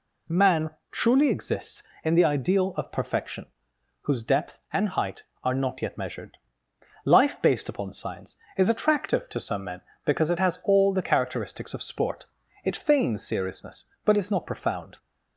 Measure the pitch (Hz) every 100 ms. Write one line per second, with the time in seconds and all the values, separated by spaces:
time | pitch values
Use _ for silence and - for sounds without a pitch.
0 | _ _ - 170 196 165 156 _ _ -
1 | 226 262 294 135 - 104 - - - -
2 | 160 165 165 147 127 196 185 190 - -
3 | - 107 - - - _ _ _ _ _
4 | - 127 110 135 - - _ 160 208 -
5 | 101 - _ _ 127 131 135 - 101 -
6 | 95 - - _ _ _ _ _ _ -
7 | - 170 277 - 160 123 - - 98 -
8 | 95 90 95 - _ - 190 220 - 302
9 | - - - 117 - 101 95 90 _ _
10 | - - 156 170 185 - - 196 196 185
11 | - 147 127 123 107 - 117 123 - -
12 | 107 - - _ _ _ - - - 294
13 | 156 104 - 107 95 - 107 - - _
14 | - 208 180 196 - - 120 90 85 -
15 | _ _ _